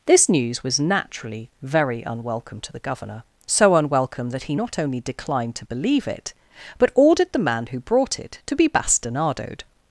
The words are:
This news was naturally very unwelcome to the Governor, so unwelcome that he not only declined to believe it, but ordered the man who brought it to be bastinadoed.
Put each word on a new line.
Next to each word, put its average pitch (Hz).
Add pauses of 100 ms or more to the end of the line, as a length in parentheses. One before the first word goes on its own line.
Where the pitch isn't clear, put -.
This 359
news 123
was 131
naturally 120 (100)
very 135
unwelcome 117
to -
the -
Governor, 113 (220)
so 196
unwelcome 135
that 131
he 147
not 214
only 135
declined 123
to -
believe 151
it, - (440)
but 247
ordered 330
the 240
man 117
who 127
brought 240
it -
to -
be 320
bastinadoed. - (280)